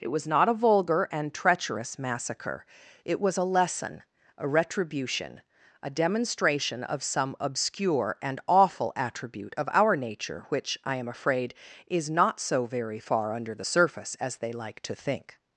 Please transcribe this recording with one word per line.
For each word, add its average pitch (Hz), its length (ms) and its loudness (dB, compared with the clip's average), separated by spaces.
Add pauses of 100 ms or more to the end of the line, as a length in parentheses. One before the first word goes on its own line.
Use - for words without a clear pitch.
It - 80 -6
was 151 180 -4
not 156 220 4
a 240 40 2
vulgar 214 580 4
and 151 220 -4
treacherous 127 640 0
massacre; 120 680 -6 (400)
it - 160 -2
was 190 160 0
a 185 60 0
lesson, 185 600 0 (340)
a 147 100 -4
retribution 143 960 -2 (420)
a 139 60 -6
demonstration 160 960 0
of 147 180 -6
some 135 380 -2
obscure 139 840 0
and 135 260 -4
awful 180 480 6
attribute 113 600 -6
of 139 160 -2
our 208 240 6
nature 113 540 -6
which, - 340 -2
I 131 120 -2
am 123 120 -4
afraid, 123 460 0 (320)
is 160 240 -2
not 175 300 2
so 127 260 0
very 113 340 -4
far 110 340 0
under 113 200 -6
the 107 120 -10
surface - 520 0
as 131 220 -6
they 117 140 -4
like 113 300 -10
to 110 140 -6
think. - 420 -6 (180)